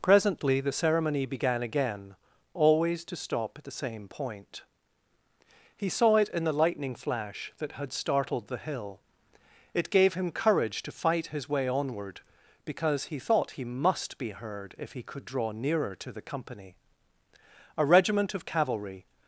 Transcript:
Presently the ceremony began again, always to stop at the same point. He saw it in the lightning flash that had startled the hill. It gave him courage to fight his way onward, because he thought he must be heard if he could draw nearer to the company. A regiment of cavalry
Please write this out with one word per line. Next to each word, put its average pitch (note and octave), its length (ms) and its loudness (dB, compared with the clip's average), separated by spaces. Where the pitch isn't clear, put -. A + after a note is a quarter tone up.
Presently F#3 600 4
the C3+ 100 0
ceremony D#3 560 2
began B2 340 0
again, A2 540 -2
always E3 500 4
to - 100 -10
stop A#2 440 -4
at - 80 -14
the A#2+ 60 -10
same A2+ 360 -8
point. A2 560 -10
He G3 140 -4
saw A3 260 6
it G#3+ 140 4
in E3 160 -2
the D#3+ 80 2
lightning D3 420 2
flash A2 640 -6
that D3+ 140 -6
had C#3 180 -8
startled C3+ 560 -2
the B2 120 -6
hill. A2 420 -8
It E3+ 180 -2
gave F#3+ 240 6
him F3+ 160 -2
courage D3 520 2
to A2+ 100 -8
fight E3 340 0
his D3+ 220 -6
way C#3 180 0
onward, B2+ 540 -4
because D3 400 -2
he D3 140 -8
thought G3 340 0
he C3 120 -8
must C3 540 -2
be A#2 100 -6
heard G2+ 500 -10
if - 140 -10
he A#2+ 100 -8
could B2 220 -12
draw A#2+ 260 -2
nearer A#2+ 460 -2
to - 160 -12
the G#2+ 80 -8
company. G#2+ 560 -12
A D#3 80 4
regiment F#3+ 500 6
of F3+ 100 -6
cavalry G#2 600 -2